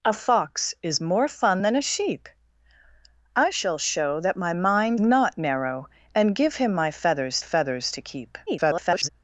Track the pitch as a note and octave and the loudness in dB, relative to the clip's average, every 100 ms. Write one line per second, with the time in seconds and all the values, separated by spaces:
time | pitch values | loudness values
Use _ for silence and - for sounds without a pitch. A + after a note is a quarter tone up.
0 | A3+ G#3+ - A#3 D3+ - - - E3+ D3 | 0 0 2 2 2 -4 -6 -6 -4 -4
1 | E3 F#3+ C#4+ - A3+ F#3 G3+ B3+ - - | 0 0 0 0 0 2 2 0 -2 -2
2 | G4+ D#3 - _ _ _ _ _ - - | -2 -4 -10 _ _ _ _ _ -20 -20
3 | _ _ _ - E4 - F#3+ D#3 - E3 | _ _ _ 0 2 0 -2 -2 -2 -2
4 | D3 D3 F3+ F#3 F3 F3 F#3 G3+ A3 A#3 | 0 0 -2 -2 -2 0 2 2 2 2
5 | A3 B3+ A#3 - D3+ C3+ C3 C3 C3+ _ | 4 4 2 0 -2 0 -2 -6 -12 _
6 | _ G#3+ G#3+ G3 D#4 - B3 F3+ D#3 - | _ 2 2 2 0 2 0 2 -2 0
7 | F3 C#3+ C3 - - E3 C#3 B2+ - - | 0 0 -2 -4 -2 0 0 -4 -6 -8
8 | - C#3 A2+ - - F#3+ F3 F3 - F3+ | -12 -14 -14 -14 -6 0 0 0 0 0
9 | - _ | -2 _